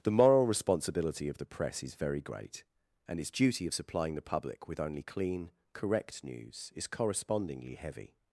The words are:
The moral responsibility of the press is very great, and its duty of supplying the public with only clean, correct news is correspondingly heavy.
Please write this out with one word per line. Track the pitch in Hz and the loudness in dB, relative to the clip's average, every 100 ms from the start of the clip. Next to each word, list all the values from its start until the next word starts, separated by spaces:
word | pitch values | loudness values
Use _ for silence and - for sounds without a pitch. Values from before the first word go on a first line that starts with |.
The | - | 4
moral | 110 127 135 123 | 8 10 10 6
responsibility | 107 - 87 - 87 80 - 73 | 2 2 2 2 0 0 -2 -4
of | 71 | -4
the | |
press | 69 - 69 - | -10 -4 -4 -4
is | 64 | -10
very | - 73 71 | -4 -2 -2
great, | 67 53 52 - _ _ _ _ - | -6 -10 -12 -16 _ _ _ _ -8
and | 85 | -6
its | 73 | -6
duty | - 131 - 87 | 4 4 4 -4
of | |
supplying | - 82 90 80 | -4 -4 -2 -2
the | 76 | -4
public | - 78 69 - - | -2 -2 -2 -10 -8
with | 80 | -4
only | 78 73 | -4 -4
clean, | - - 92 92 85 _ _ | -6 -4 -2 -2 -6 _ _
correct | - 101 107 - - | -6 0 0 -2 -14
news | 69 62 57 - - | -12 -12 -14 -14 -14
is | - - | -10 -10
correspondingly | - 113 95 - 107 92 65 62 64 | -2 0 0 -2 -2 -2 -6 -10 -10
heavy. | 78 64 50 _ _ | -10 -10 -16 _ _